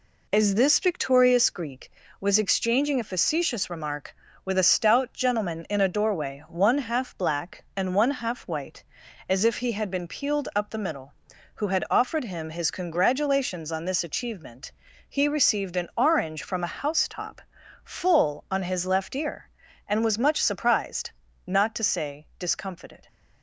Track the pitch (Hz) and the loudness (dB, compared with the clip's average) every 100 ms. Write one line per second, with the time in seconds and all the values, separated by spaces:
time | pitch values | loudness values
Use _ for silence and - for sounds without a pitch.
0 | _ _ _ 214 208 196 285 - 370 - | _ _ _ 2 4 4 4 4 0 -2
1 | - 254 254 247 - - 156 127 - _ | 2 6 6 6 2 -2 -8 -8 -18 _
2 | - - 196 208 208 - 226 240 294 269 | -20 -4 0 0 0 0 2 2 2 -2
3 | 220 220 - 320 339 214 - 165 151 147 | -2 -4 0 0 -2 -4 -6 -6 -4 -6
4 | - - - - - 185 180 - 214 240 | -10 -20 -20 -10 0 2 2 2 4 4
5 | 254 - 254 240 190 165 - 202 190 208 | 2 -2 0 0 -2 -4 -2 0 2 2
6 | 214 175 143 139 147 170 202 285 220 240 | 0 0 -4 -6 -12 2 2 2 0 -2
7 | 262 - 175 147 175 - - - 185 190 | -4 -2 0 0 -4 -14 -10 -4 0 2
8 | 247 269 226 247 - 151 135 - _ - | 2 2 -4 -4 -4 -6 -6 -14 _ -20
9 | - - - 190 220 220 247 202 208 175 | -20 -20 -2 2 2 2 -2 -2 -2 -4
10 | 175 - 277 294 262 208 208 220 196 143 | -6 -6 -2 -2 0 -2 -2 -4 -4 -4
11 | 131 - _ - - - 202 190 - 196 | -12 -20 _ -20 -20 -4 0 0 2 2
12 | 254 320 233 175 160 165 165 - 175 160 | 2 -2 -2 -6 -6 -4 -4 -4 -4 2
13 | 196 262 285 277 262 170 156 160 170 180 | 2 2 2 0 0 -6 -6 -4 -2 -4
14 | 170 - 240 196 143 120 - _ - - | -4 -4 -6 -6 -10 -14 -16 _ -20 -20
15 | _ - 285 294 - 208 190 175 175 - | _ -2 0 2 2 0 -2 -4 -4 0
16 | 285 311 160 156 - 180 175 - 294 330 | 2 2 0 -6 -6 -4 -4 -2 -2 -2
17 | - - 87 - - - - - - - | -4 -6 -10 -12 -20 -20 -20 -20 -16 -2
18 | 359 311 156 147 _ 190 180 185 185 185 | 4 6 4 0 _ -2 0 -2 0 0
19 | 185 262 302 - - _ - - - 214 | 0 -4 -4 -6 -18 _ -20 -20 -4 0
20 | 226 208 269 311 - 202 240 190 131 - | 0 2 0 2 -2 0 2 2 0 -10
21 | - _ _ _ - 190 220 - - 180 | -10 _ _ _ -2 0 0 -2 -4 -2
22 | 147 143 - _ 175 - 196 175 - - | -4 -8 -18 _ -6 -4 -6 -8 -14 -16
23 | - _ _ _ | -20 _ _ _